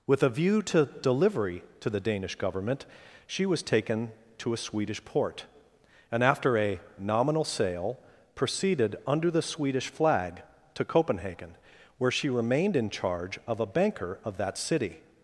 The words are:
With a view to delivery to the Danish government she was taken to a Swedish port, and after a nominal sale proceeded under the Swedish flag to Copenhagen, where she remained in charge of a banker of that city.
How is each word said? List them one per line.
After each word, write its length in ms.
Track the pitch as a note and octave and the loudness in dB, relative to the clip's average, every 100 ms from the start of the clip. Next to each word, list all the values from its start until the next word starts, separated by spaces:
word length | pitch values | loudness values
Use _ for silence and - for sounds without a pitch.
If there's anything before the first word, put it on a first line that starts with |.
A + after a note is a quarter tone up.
| - | 2
With 160 | C#3 | 4
a 60 | C#3 | 4
view 320 | A#2 F3 G#3+ | 2 2 2
to 240 | - E3+ C#3 - | 4 2 2 0
delivery 600 | C3+ B2+ G3 F#3+ G2 F2 - - | 0 4 2 2 -2 -4 -12 -6
to 100 | B2+ | -4
the 100 | G#2 | -2
Danish 360 | G2+ G#2 F#2 | 0 -2 -4
government 500 | - G2 F#2 G2+ C#3 - - - - - | -4 -4 -2 -4 -4 -6 -20 -20 -20 -10
she 200 | - F#3+ | -2 0
was 160 | D#3+ | 0
taken 500 | - A2+ G#2+ A2 A#2 - - - | 2 2 2 -2 -4 -10 -20 -6
to 160 | A#2+ | -4
a 40 | A#2 | -4
Swedish 460 | - G#2+ G#2 G#2 | -4 -4 -4 -6
port, 420 | - D3+ G2+ - - - _ _ _ - _ | -4 -2 -2 -6 -20 -20 _ _ _ -20 _
and 140 | A#2 | 2
after 340 | B2+ C#3+ C#3 A2+ | 4 4 2 2
a 220 | G#2 F#2 - - | 2 -2 -10 -8
nominal 460 | G2 A2 C#3 D#3 | 0 2 2 0
sale 560 | D3+ - G2 F2 G2 B2+ - - _ | -2 -2 -2 -2 -6 -8 -16 -20 _
proceeded 600 | - B2 - G3 E3 G#2+ G#2 - | -4 -4 0 0 2 2 0 -2
under 240 | D3 E3+ | 0 2
the 120 | E3 | 0
Swedish 460 | - - C#3 C3 - | -2 -2 -2 -2 -4
flag 540 | - D#3 A#2 F2+ F2 - - _ | 0 2 2 -2 -10 -20 -20 _
to 100 | - | -6
Copenhagen, 720 | C3 E3 D#3+ G2 F#2+ E2+ E2+ E2 - - - _ | 2 2 2 -2 -4 -10 -16 -18 -20 -20 -20 _
where 140 | B2+ | 0
she 180 | - D3 | 0 0
remained 460 | B2 A2+ C3 G3+ D#3 | 0 2 2 2 2
in 140 | G#2+ | -2
charge 480 | - F#2+ F2 F2+ - - | -2 -2 -2 -6 -8 -6
of 140 | A2 | -4
a 60 | G#2+ | -2
banker 520 | D#3+ G#3 G#3 F2+ G2 | 2 0 0 -8 -6
of 140 | A2+ F#2+ | -8 -4
that 200 | G2 - | -4 -4
city. 440 | - E3 G2+ - - _ | -2 0 -2 -6 -20 _